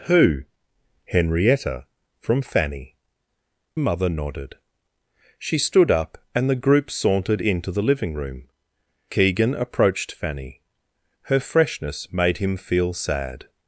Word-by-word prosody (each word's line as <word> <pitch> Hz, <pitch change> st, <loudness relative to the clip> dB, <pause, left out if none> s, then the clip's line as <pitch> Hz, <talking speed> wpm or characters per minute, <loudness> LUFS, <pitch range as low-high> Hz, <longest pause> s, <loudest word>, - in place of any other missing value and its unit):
"Who, 85 Hz, -, +5 dB, 0.6 s
Henrietta?" 90 Hz, +10 st, +1 dB, 0.3 s
from 125 Hz, +4 st, 0 dB
Fanny. 70 Hz, -, -3 dB, 0.8 s
Mother 95 Hz, -, 0 dB
nodded. 75 Hz, -4 st, -7 dB, 0.8 s
She 155 Hz, -, -2 dB
stood 175 Hz, +5 st, +5 dB
up 80 Hz, -1 st, 0 dB, 0.2 s
and 125 Hz, +2 st, +1 dB
the 135 Hz, -, +3 dB
group 140 Hz, +2 st, +3 dB
sauntered 95 Hz, +3 st, 0 dB
into 95 Hz, -3 st, -1 dB
the 100 Hz, +3 st, -2 dB
living 115 Hz, -, 0 dB
room. 65 Hz, -2 st, -9 dB, 0.6 s
Keegan 105 Hz, +7 st, +3 dB
approached 125 Hz, -, 0 dB
Fanny. 70 Hz, -4 st, -8 dB, 0.6 s
Her 135 Hz, -, +2 dB
freshness 140 Hz, -, -1 dB
made 90 Hz, -1 st, +1 dB
him 95 Hz, -1 st, -2 dB
feel 90 Hz, -1 st, -1 dB
sad. 70 Hz, -7 st, -5 dB
95 Hz, 115 wpm, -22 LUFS, 75-125 Hz, 0.8 s, Who